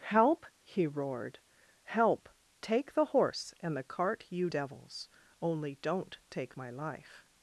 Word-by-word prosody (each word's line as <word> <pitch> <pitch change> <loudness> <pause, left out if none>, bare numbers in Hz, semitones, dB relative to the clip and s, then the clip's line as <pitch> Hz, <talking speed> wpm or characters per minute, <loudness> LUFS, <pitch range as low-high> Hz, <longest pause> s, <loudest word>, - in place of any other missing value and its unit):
"Help!" 235 +11 +6 0.2
he 180 -6 +1
roared. 140 -4 -5 0.4
"Help! - - +4 0.3
Take 230 +6 +1
the 310 0 +6
horse 275 -2 +3
and 165 -4 -3
the 130 - -3
cart, 185 - -1
you 180 0 0
devils, 140 - -5 0.3
only 155 -4 -1
don't 170 +4 -2
take 130 0 -7
my 130 -2 -9
life. 150 +6 -9
165 Hz, 135 wpm, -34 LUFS, 140-205 Hz, 0.4 s, Help